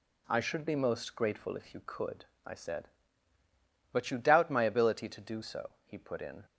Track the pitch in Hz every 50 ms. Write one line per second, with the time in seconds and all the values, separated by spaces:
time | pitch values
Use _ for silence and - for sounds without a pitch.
0 | _ _ _ _ _ - 110 117 117 - - 160 147 160 156 139 135 123 117 113
1 | - - - - 117 107 104 - - 98 95 101 - - - 101 - - - -
2 | 104 - - 117 - _ _ _ _ 87 - - - - 82 73 - - _ _
3 | _ _ _ _ _ _ _ _ _ _ _ _ _ _ _ _ _ _ - 123
4 | - - 123 120 113 151 147 165 165 165 143 123 113 110 98 120 117 113 104 -
5 | 113 101 - - 101 - 113 110 110 - - - - - _ _ _ _ - -
6 | - - 90 78 78 71 69 85 98 _ _